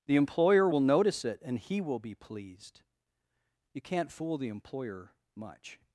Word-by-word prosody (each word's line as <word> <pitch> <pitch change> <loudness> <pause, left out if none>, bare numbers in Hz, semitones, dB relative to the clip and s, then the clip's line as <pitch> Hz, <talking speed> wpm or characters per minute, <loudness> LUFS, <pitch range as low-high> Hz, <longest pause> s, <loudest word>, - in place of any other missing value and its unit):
The 140 - +3
employer 175 +7 +5
will 150 -5 +2
notice 150 +9 +3
it, - - -5
and 125 -1 -5
he 200 +1 -5
will 135 -10 -4
be 110 -2 -13
pleased. 100 -1 -17 0.9
You 140 - -9
can't 170 0 -4
fool 160 0 -6
the 130 -3 -6
employer 105 -3 -11 0.2
much. - - -16
140 Hz, 160 wpm, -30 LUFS, 110-170 Hz, 0.9 s, employer